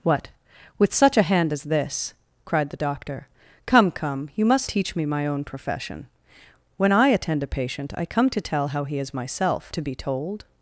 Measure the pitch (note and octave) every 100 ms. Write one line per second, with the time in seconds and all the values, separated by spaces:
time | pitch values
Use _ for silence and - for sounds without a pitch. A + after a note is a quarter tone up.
0 | E3 C#3+ - _ _ - - _ G3+ -
1 | C#4 - D#3+ F#3 D#3+ D3 D3 D3+ C3+ -
2 | - _ _ _ - D#3+ D3 - D3 C#3+
3 | - C3+ - _ _ _ - B3 F#3+ -
4 | D3 C3+ D3 - A3 C4 - G3+ F#3 E3+
5 | D3+ D3 D3 C#3+ C#3+ C3+ - G2+ - D#2
6 | - _ _ - - _ _ - G3 G3+
7 | C#4 G#3+ - D3+ C#3 - B2+ - C#3 -
8 | E3+ - B3+ A3 - D3+ C#3+ C#3+ C#3+ C#3+
9 | C3+ C3+ B2 - F#3 C3 - - C#3+ C3
10 | - C3 D#3+ G#3 - _